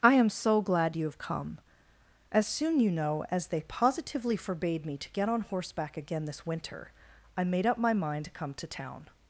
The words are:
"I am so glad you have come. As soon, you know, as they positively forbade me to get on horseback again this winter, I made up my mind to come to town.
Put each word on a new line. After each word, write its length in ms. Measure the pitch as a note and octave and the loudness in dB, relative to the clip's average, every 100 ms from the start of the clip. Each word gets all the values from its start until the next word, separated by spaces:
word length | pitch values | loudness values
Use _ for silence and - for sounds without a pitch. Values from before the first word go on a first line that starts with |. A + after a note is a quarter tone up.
"I 100 | A#3+ | 8
am 160 | C4+ A3 | 8 6
so 320 | - A3+ G#3+ | 2 2 2
glad 340 | G3 F3 E3 | 4 2 2
you 100 | D#3+ | 0
have 120 | D#3 - | -4 -6
come. 420 | - D#3+ C#3+ - _ _ _ _ _ _ _ | -6 -4 -4 -10 _ _ _ _ _ _ _
As 160 | A3 G#3 | 2 2
soon, 320 | - D#4 D#4+ | -2 2 4
you 120 | A3 | 4
know, 340 | E3 D3+ D#3 - | 2 0 -2 -2
as 160 | F3+ - | -2 -2
they 160 | D#3+ | -4
positively 760 | - - B3 C4 - C4+ A#3+ G#3+ | -4 2 2 2 -6 -4 -2 -2
forbade 500 | - E3+ E3+ E3 D3+ | -2 -2 -2 -2 -4
me 100 | C#3 | -8
to 140 | - | -6
get 180 | - G#3 | -2 0
on 120 | A#3 | 0
horseback 560 | G3+ F#3+ - - D3+ - | -2 -6 -4 -6 -6 -8
again 280 | C#3+ D#3+ | -4 -4
this 220 | D3+ - - | -4 -6 -4
winter, 460 | E3 - - - - - - - - | -4 -6 -12 -14 -20 -20 -20 -10 -2
I 60 | |
made 240 | F3+ F3+ G#3 | 0 2 2
up 120 | A#3+ | 2
my 140 | A#3 | 2
mind 340 | A3 D#3 D3 D3+ | 2 0 -4 -6
to 40 | |
come 240 | - D3 | -8 -8
to 120 | C#3 D#3 | -8 -10
town. 420 | - C3 C3 D3+ _ | -10 -10 -12 -16 _